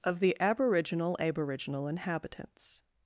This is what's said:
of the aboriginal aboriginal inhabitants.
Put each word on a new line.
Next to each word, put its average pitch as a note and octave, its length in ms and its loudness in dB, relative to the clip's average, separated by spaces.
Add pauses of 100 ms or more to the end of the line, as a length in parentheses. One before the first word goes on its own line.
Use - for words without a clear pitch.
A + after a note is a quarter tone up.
of F3+ 160 -2
the F#3 220 4
aboriginal F3+ 760 2
aboriginal C#3+ 680 -2
inhabitants. - 920 -8 (240)